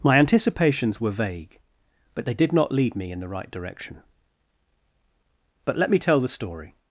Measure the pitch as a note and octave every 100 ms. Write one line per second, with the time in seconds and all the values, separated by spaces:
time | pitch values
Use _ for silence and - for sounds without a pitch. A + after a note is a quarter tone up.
0 | C#3+ C3+ D3 A3+ - - E3 C#3 A#2 G2+
1 | A2+ G2+ G#2 F2 D#2 _ _ _ _ _
2 | _ - B2 A2 D#3+ E3 D3+ C3+ B2+ G2+
3 | F#2 F2+ F#2 F#2+ - F#2 F2 - - E2+
4 | _ _ _ _ _ _ _ _ _ _
5 | _ _ _ _ _ _ - B2+ F#3+ F#3+
6 | F3 D3 B2+ - F#2+ E2 D2+ _ _